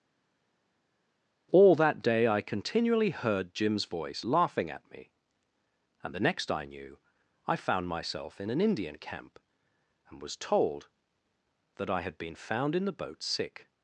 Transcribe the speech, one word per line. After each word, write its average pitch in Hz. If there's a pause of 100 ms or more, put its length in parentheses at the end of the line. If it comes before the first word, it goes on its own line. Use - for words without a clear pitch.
(1500)
"'All 185
that 151
day 117
I 104
continually 220
heard 98
Jim's 107
voice 78
laughing 117
at 69
me, 67 (920)
and -
the 92
next 160
I 76
knew 69 (500)
I 160
found 95
myself 80
in 101
an 143
Indian 107
camp, - (680)
and 69
was 73
told 92 (880)
that 98
I 92
had 85
been 82
found 139
in 190
the 190
boat 76
sick. - (160)